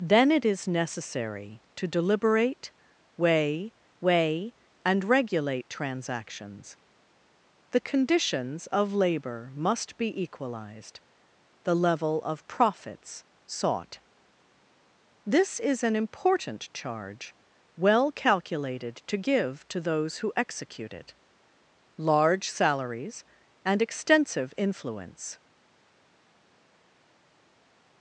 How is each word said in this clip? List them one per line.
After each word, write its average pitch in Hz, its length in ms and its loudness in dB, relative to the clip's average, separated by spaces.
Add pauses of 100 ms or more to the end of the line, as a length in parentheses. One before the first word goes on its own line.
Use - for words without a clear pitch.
then 220 280 6
it 311 120 4
is 202 240 0
necessary 117 920 -4 (140)
to 190 120 -4
deliberate, 214 840 0 (460)
weigh 165 540 2 (300)
weigh, 170 520 2 (340)
and 190 180 2
regulate 180 640 0
transactions, 120 1080 -8 (920)
the 247 100 4
conditions 170 880 0
of 202 260 0
labor 139 600 0
must 175 420 -2
be 220 260 -4
equalized, 110 800 -10 (600)
the 175 120 2
level 160 480 2
of 156 240 -6
profits - 800 0 (200)
sought. - 540 -4 (1200)
This 294 360 2
is 269 240 0
an 220 120 0
important 220 760 -2
charge, 110 640 -10 (400)
well 214 340 4
calculated 143 960 -2
to 208 120 -2
give 185 500 0
to 185 120 -6
those 156 380 -2
who 208 180 -4
execute - 580 -6
it, - 200 -16 (840)
large 160 500 2
salaries, 139 760 -2 (420)
and 196 160 2
extensive 233 720 2
influence. 113 840 -6 (2500)